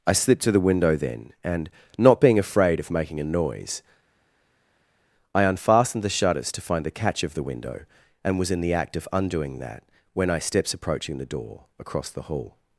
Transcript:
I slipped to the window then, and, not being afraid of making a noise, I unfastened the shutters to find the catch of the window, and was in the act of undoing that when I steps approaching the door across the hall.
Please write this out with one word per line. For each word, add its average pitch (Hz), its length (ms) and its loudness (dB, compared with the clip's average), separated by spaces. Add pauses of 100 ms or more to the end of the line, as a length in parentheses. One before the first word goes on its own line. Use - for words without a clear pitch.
I 87 60 2
slipped - 300 2
to 113 80 2
the 95 160 4
window 87 280 4
then, 60 360 -8 (120)
and, 82 260 -4 (280)
not 120 240 8
being 117 180 6
afraid 92 400 2
of - 100 -10
making 80 300 -4
a 76 140 -4
noise, 62 500 -4 (1500)
I 101 100 4
unfastened 110 600 4
the 101 60 -2
shutters 87 420 0
to - 100 -12
find 82 240 -4
the 78 60 -6
catch - 320 -2
of 87 120 -6
the 78 80 -6
window, 60 420 -10 (380)
and 95 140 0
was 92 140 -2
in 87 100 -2
the 85 120 0
act 82 240 -2
of 80 160 -8
undoing 82 460 -4
that 60 240 -12 (300)
when 92 160 0
I 85 100 0
steps - 340 -2
approaching 78 440 -6
the 67 80 -8
door 55 400 -10 (140)
across - 300 -8
the 69 140 -12
hall. 64 340 -8 (220)